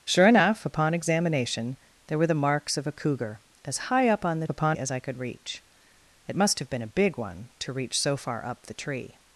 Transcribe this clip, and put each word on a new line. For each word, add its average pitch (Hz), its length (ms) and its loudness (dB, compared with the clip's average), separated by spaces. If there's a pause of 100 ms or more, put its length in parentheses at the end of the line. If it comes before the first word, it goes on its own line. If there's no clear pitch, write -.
Sure 180 240 6
enough, 214 380 6
upon 156 280 0
examination, 160 840 0 (300)
there 156 100 -2
were 165 100 4
the 165 60 2
marks 147 440 0
of 147 100 -4
a 147 40 -4
cougar 120 480 -4 (260)
as 139 120 -6
high 262 320 2
up 214 160 2
on 165 140 0
the 160 100 -4
upon 156 280 0
as 131 160 -4
I 127 80 -2
could 127 200 -8
reach. - 440 -10 (640)
It 135 100 -6
must 180 240 4
have 139 120 -8
been 123 120 -4
a 110 40 -6
big 180 320 2
one 101 300 -8 (120)
to - 120 -8
reach 127 260 -4
so 143 180 0
far 117 280 -6
up 120 220 -8
the - 80 -14
tree. 127 420 -8 (200)